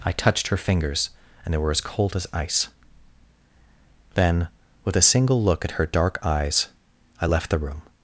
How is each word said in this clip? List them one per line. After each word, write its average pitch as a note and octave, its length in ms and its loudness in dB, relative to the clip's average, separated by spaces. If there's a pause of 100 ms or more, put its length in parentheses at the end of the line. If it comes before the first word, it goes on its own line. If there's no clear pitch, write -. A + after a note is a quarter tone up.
I F2 80 -2
touched - 360 0
her G2 100 -2
fingers, D#2 520 -2 (360)
and E2 80 -4
they D#2 40 -2
were D#2 140 0
as D2+ 100 -2
cold - 340 -2
as F2+ 180 -4
ice. - 360 -4 (1500)
Then, E2+ 320 2 (360)
with F#2+ 120 -4
a F#2+ 60 4
single B2+ 400 4
look F#2 220 2
at - 80 -4
her - 140 0
dark E2 380 0
eyes, D2+ 440 0 (540)
I E2+ 60 0
left E2 240 0
the E2 80 2
room. D2+ 240 -6 (220)